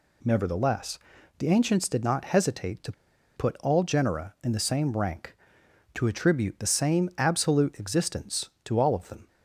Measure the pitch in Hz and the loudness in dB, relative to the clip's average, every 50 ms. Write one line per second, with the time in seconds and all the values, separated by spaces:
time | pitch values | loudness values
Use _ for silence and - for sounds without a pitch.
0 | _ _ _ _ - 117 117 104 98 87 85 92 120 135 113 - - - - - | _ _ _ _ 0 2 2 2 2 0 0 0 0 0 0 -2 -6 -12 -12 -14
1 | _ - - - - _ _ _ - 147 185 226 240 - 214 190 - - - 120 | _ -20 -20 -20 -20 _ _ _ 2 4 4 4 4 4 2 0 2 0 -2 0
2 | 117 117 127 135 - - - 196 190 - - - - 92 107 - - - - _ | 0 0 -2 -2 -2 2 2 2 2 2 -4 -4 -6 -8 -8 -6 -10 -12 -12 _
3 | _ _ _ _ _ _ _ - - 117 - - - 139 147 175 185 - 151 147 | _ _ _ _ _ _ _ -2 -2 -2 -2 -2 -2 0 2 2 2 2 0 0
4 | 139 113 82 78 80 98 _ _ - 123 113 104 - - 127 139 151 143 110 110 | 2 0 -2 -4 -8 -12 _ _ -4 -2 -2 -2 -2 -2 0 0 0 0 0 0
5 | 104 92 82 - - - - _ _ _ _ _ _ _ _ _ _ _ _ - | -2 -2 -2 -6 -14 -20 -20 _ _ _ _ _ _ _ _ _ _ _ _ -2
6 | 123 113 104 - - - 165 131 107 92 - _ 104 - - - 147 147 160 175 | -2 -2 -2 2 2 2 2 4 0 -2 -2 _ -4 -2 -2 0 2 2 2 2
7 | 180 180 - - 127 156 170 - - - 151 143 143 139 - - 104 95 - 165 | 0 -2 -2 0 0 0 2 2 0 2 4 2 2 0 -2 -8 -10 -2 -2 0
8 | 170 - - - - - - - - - _ _ _ - 110 113 131 151 120 90 | 0 0 -6 -8 -8 -6 -8 -8 -8 -10 _ _ _ -2 0 2 2 2 0 -2
9 | - - - - - _ _ _ | -6 -12 -18 -18 -18 _ _ _